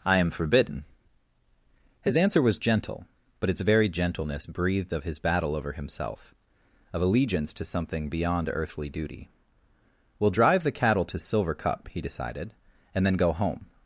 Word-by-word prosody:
"I 95 0 +5
am 85 -2 +3
forbidden." 80 -2 +2 1.2
His - - +2
answer 185 -1 +5
was 115 -6 +3
gentle, 110 -2 -1 0.3
but - - +1
its - - -1
very 110 0 +5
gentleness 85 -4 -3
breathed 95 0 -2
of 80 -4 -4
his 80 -2 -5
battle 85 -2 0
over 70 -1 -6
himself, 70 -4 -5 0.6
of 85 - -4
allegiance 95 - +2
to - - -5
something 80 -3 -2
beyond 85 +1 -1
earthly 75 -1 -5
duty. 75 +1 -9 0.9
"We'll 105 0 +3
drive 115 - +5
the 145 - +1
cattle 110 -6 +2
to - - -6
Silver 100 -8 +1
Cup," - - -4
he - - -7
decided, 60 -2 -5 0.4
"and 95 0 +2
then 95 - +3
go 90 -2 +3
home. - - -4
90 Hz, 160 wpm, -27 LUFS, 80-105 Hz, 1.2 s, I